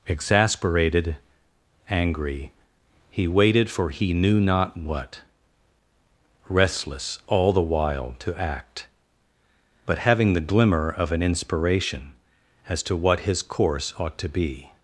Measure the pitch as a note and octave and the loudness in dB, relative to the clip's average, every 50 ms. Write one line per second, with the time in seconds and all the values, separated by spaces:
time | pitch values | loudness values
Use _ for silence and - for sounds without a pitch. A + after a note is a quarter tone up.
0 | _ - E2+ D2+ - - G#2 G2+ A2 G#2+ - - - F#2 E2+ E2+ E2 D#2+ D#2+ F2 | _ -6 -6 -6 0 2 4 4 4 4 0 -2 -2 0 2 2 2 4 2 0
1 | E2 E2+ D#2 - _ _ _ _ _ _ _ _ _ _ _ _ _ - G2+ F2 | 0 -2 -8 -8 _ _ _ _ _ _ _ _ _ _ _ _ _ -4 -2 0
2 | F2 E2+ D#2 D#2 D2 C#2+ C#2+ C#2 D2 C#2+ _ _ _ _ _ _ _ _ _ _ | 0 0 -2 -2 -6 -6 -6 -8 -12 -14 _ _ _ _ _ _ _ _ _ _
3 | _ _ - - F#2 E2+ F2 G2 G#2 G#2+ G#2+ A#2 A#2 A2 - - F2+ D#2 - - | _ _ -4 -4 -2 2 4 4 4 6 6 4 2 2 -2 -4 -4 -4 -2 -4
4 | G#2+ F2+ E2+ F2 F2+ G2+ G#2 G#2 G2 F#2+ F#2 F#2 F#2 - - F2 D#2+ D#2 D#2 C#2+ | -2 0 2 2 4 4 4 4 4 2 2 2 0 -2 -4 -10 -8 -6 -6 -6
5 | C2+ - - - - _ _ _ _ _ _ _ _ _ _ _ _ _ _ _ | -6 -10 -16 -20 -20 _ _ _ _ _ _ _ _ _ _ _ _ _ _ _
6 | _ _ _ _ _ _ _ _ _ - F#2+ F#2 F#2+ F#2 - - - D2 C#2 C#2 | _ _ _ _ _ _ _ _ _ -2 2 4 4 2 2 -6 -8 -8 -10 -10
7 | - - - - _ - A2 F#2+ F2+ G2 F#2+ F#2 F2 D#2+ E2 D#2 D#2 D2+ C#2+ C2+ | -10 -12 -12 -14 _ 0 2 4 4 4 4 2 0 0 0 0 0 -2 -2 -4
8 | B1+ B1 B1 - - F2+ E2+ E2+ F#2 D#2+ C#2+ - - _ _ - - _ _ _ | -8 -10 -12 -8 -8 -8 -6 -4 -6 -6 -6 -8 -12 _ _ -18 -18 _ _ _
9 | _ _ _ _ _ _ _ _ _ _ _ _ _ _ _ _ _ - E2+ E2 | _ _ _ _ _ _ _ _ _ _ _ _ _ _ _ _ _ -4 -4 0
10 | - A#2+ A#2+ A2 A2+ G#2 F2+ F2 D#2+ D2+ F#2+ A2 A#2 G#2+ F2 D#2 D#2 D#2+ - - | 2 2 4 4 4 2 2 2 0 2 2 4 4 4 2 2 0 -4 -2 -4
11 | F2 D2 E2 E2 F2 F2+ F2 - - - F2+ D#2+ E2 F2 F#2 G2 - - - C#2 | -4 -2 -2 0 0 0 0 -2 -4 -4 -2 0 0 0 0 0 -2 -4 -8 -10
12 | C2+ C#2+ - _ _ _ _ _ _ _ _ _ _ - F#2+ - - - G2 E2 | -12 -16 -20 _ _ _ _ _ _ _ _ _ _ -8 -6 -6 -4 -4 -4 0
13 | E2 F#2 F2+ F2 - G#2 F#2 - - _ - - G#2+ E2 D2 C#2+ - - - - | 2 2 2 2 0 -4 -4 -4 -6 _ -2 0 0 0 0 -2 -6 -10 -8 -6
14 | F2 E2 - - - E2+ D2 F#2 E2+ D2 C2 C2+ C#2 - _ _ | -6 -6 -6 -8 -10 -6 -2 -2 -4 -4 -4 -10 -18 -20 _ _